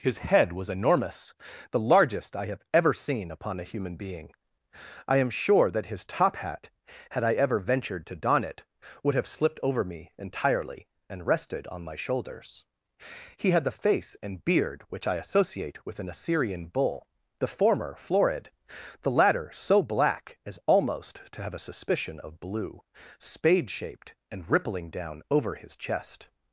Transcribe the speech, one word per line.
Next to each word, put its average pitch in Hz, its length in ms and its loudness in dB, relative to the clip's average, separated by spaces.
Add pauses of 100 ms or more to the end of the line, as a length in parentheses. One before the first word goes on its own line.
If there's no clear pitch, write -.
His 127 160 2
head 143 340 4
was 92 160 -4
enormous, 104 680 0 (340)
the 123 100 0
largest 117 560 4
I 101 120 -4
have - 160 -8 (100)
ever 165 180 6
seen 113 380 -4
upon 92 300 -6
a 87 100 -8
human 92 280 -6
being. 87 340 -10 (760)
I 135 100 4
am 131 120 4
sure 143 400 4
that 104 240 -4
his 95 120 -8
top - 320 0
hat, - 340 -8 (400)
had 120 120 0
I 113 120 2
ever 120 240 2
ventured 98 480 -2
to 92 80 -10
don 120 280 2
it, - 220 -10 (380)
would 143 100 2
have 123 140 0
slipped - 340 -2
over 131 240 0
me 85 320 -10
entirely 95 680 -2 (200)
and 92 200 -8
rested - 400 -2
on 87 160 -10
my 78 120 -8
shoulders. - 720 -6 (720)
He 196 140 4
had 165 120 4
the 131 60 0
face - 540 0
and 95 200 -6
beard 98 460 0
which - 160 -6
I 92 120 0
associate 92 680 -2
with 107 140 -8
an 92 100 -6
Assyrian 101 560 -2
bull; 95 400 -2 (360)
the 127 80 0
former 131 480 2
florid, 151 560 0 (480)
the 139 100 2
latter 127 400 4
so 196 320 4
black 113 640 -2
as 104 200 -12
almost 139 560 0 (100)
to 101 100 -10
have 90 120 -6
a - 120 -8
suspicion - 540 -4
of 78 180 -12
blue, 95 460 -6 (340)
spade 160 500 2
shaped - 460 -10 (160)
and 90 180 -8
rippling 95 420 0
down 80 380 -8
over 123 280 0
his - 180 -14
chest. - 540 -6 (240)